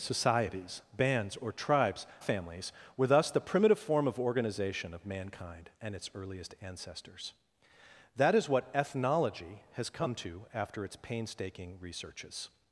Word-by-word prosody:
Societies, 95 -6 +1
bands, 130 -7 +2
or - - -5
tribes - - +2 0.2
families 90 -1 -4 0.2
were 130 0 +4
thus 145 +2 +7
the - - +3
primitive 215 +2 +6
form 150 -2 +2
of 125 0 -1
organization 110 -8 -1
of 85 +4 -14
mankind 95 -3 -10
and 110 -3 -7
its 90 -1 -8
earliest 95 -3 -10
ancestors. 95 -3 -11 0.8
That - - +6
is 215 -9 +5
what 130 -1 +2
ethnology 140 -6 0
has 120 -2 -4
come 120 +1 -3
to 90 +2 -9
after 105 -2 -4
its 95 - -11
painstaking 95 -5 -8
researches. 90 -1 -9
105 Hz, 135 wpm, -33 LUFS, 95-130 Hz, 0.8 s, thus